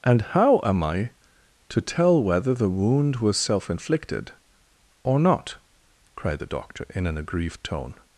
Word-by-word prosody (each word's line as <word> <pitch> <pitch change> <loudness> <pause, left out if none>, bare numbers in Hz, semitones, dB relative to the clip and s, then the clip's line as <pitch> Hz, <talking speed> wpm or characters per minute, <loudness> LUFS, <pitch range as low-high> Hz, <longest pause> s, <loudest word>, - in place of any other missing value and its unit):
"And 120 -2 +5
how 105 - +5
am 95 -3 +1
I 90 +10 -2 0.6
to - - 0
tell 170 -2 +4
whether 95 +5 +1
the 115 -6 +1
wound 125 +9 +2
was 105 -4 +1
self 100 -2 0
inflicted, 85 - -4 0.7
or 130 +2 +2
not?" 180 +3 +2 0.6
cried - - -5
the - - -10
doctor - - -9
in 90 - -2
an 80 -2 -3
aggrieved 85 +2 -6
tone. - - -7
105 Hz, 155 wpm, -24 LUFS, 90-130 Hz, 0.7 s, And